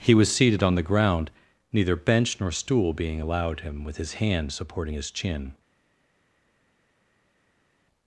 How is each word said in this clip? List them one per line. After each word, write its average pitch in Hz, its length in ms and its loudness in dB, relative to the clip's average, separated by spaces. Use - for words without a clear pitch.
He 120 120 8
was 107 200 4
seated 110 280 4
on 92 100 4
the 90 80 2
ground 90 480 2
neither 92 240 2
bench 117 440 0
nor 92 120 -4
stool 98 400 0
being 80 300 -6
allowed 82 400 -2
him 73 240 -10
with 76 140 -10
his 80 160 -8
hand 85 400 -2
supporting 80 420 -8
his 73 180 -8
chin. 71 440 -6